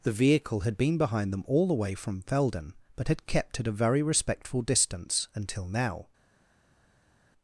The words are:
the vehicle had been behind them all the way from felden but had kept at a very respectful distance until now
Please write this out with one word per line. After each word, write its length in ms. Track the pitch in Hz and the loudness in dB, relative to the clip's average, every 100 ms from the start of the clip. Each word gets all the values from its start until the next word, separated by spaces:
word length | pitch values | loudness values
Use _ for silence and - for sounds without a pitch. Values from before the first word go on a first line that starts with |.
the 80 | 131 | -2
vehicle 500 | 107 131 151 - 107 | 2 4 4 2 -2
had 160 | 107 104 | -2 0
been 200 | 135 165 | 0 2
behind 340 | 151 107 98 | 0 0 -2
them 120 | 95 - | -4 0
all 200 | 143 185 | 2 2
the 80 | |
way 180 | 135 101 | 0 -2
from 300 | 95 - 95 | -4 -6 -8
felden 500 | - 139 135 87 76 - _ | -2 0 0 -2 -10 -16 _
but 120 | - 127 | -6 -2
had 200 | 160 - | -2 2
kept 320 | 151 - - | 0 0 -4
at 80 | 113 | -4
a 40 | |
very 300 | 104 113 135 | 2 2 4
respectful 600 | 151 156 - - - 127 | 2 0 0 -4 -2 -4
distance 640 | 120 127 - 90 - - - | 2 2 2 -2 -4 -4 -4
until 320 | - 101 - 90 | -8 -6 -6 -4
now 400 | 110 127 82 - _ _ _ _ _ _ _ _ _ _ _ _ _ | -2 -2 -4 -12 _ _ _ _ _ _ _ _ _ _ _ _ _